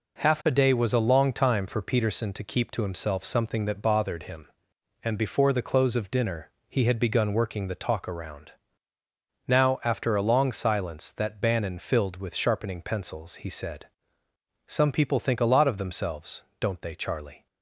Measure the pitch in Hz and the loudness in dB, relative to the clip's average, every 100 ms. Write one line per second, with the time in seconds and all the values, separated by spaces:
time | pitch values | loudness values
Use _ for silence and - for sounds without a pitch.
0 | _ - 151 156 156 135 135 123 117 117 | _ 0 2 2 2 4 4 4 4 2
1 | 113 131 139 - 131 110 98 110 - 123 | 4 4 4 2 2 2 -2 -6 -2 0
2 | 110 - 107 - 107 123 117 - 101 95 | 0 -2 -4 -6 -4 -2 -2 -2 -2 -2
3 | 107 95 - - 113 113 104 104 110 107 | -2 0 0 0 0 -2 -2 0 2 2
4 | 101 85 - 82 76 _ _ _ _ _ | 0 -6 -8 -12 -14 _ _ _ _ _
5 | 113 104 110 - 139 127 - 131 131 117 | -4 -2 0 2 2 2 0 2 2 0
6 | 104 127 110 82 - _ _ 135 120 117 | -2 -2 -2 -4 -12 _ _ 0 0 2
7 | 120 117 107 104 117 107 95 92 - 107 | 2 2 2 0 -2 -2 -4 -4 -2 -2
8 | - 85 80 73 78 _ _ _ _ _ | -4 -8 -10 -12 -18 _ _ _ _ _
9 | _ _ _ _ - 127 131 131 120 110 | _ _ _ _ 0 2 4 0 -2 0
10 | 120 104 104 123 135 - 117 107 90 80 | 0 2 2 2 2 0 0 0 -2 -6
11 | - - 107 101 117 117 101 90 - 123 | -8 -4 -6 0 0 0 -2 -6 0 2
12 | 98 90 95 - - 107 98 90 - 110 | 2 -4 -6 -2 0 0 -4 -8 -4 -4
13 | 95 78 82 - 92 - 87 76 - _ | -4 -6 -10 -8 -4 -4 -6 -10 -16 _
14 | _ _ _ _ _ _ - - 151 143 | _ _ _ _ _ _ -6 0 2 2
15 | 147 131 - 120 117 131 147 101 95 - | 0 0 0 0 4 4 4 0 -2 -2
16 | 90 76 - - _ _ 98 90 87 80 | -2 -6 -8 -10 _ _ -4 -4 -8 -6
17 | - 80 73 - _ _ | -6 -6 -8 -16 _ _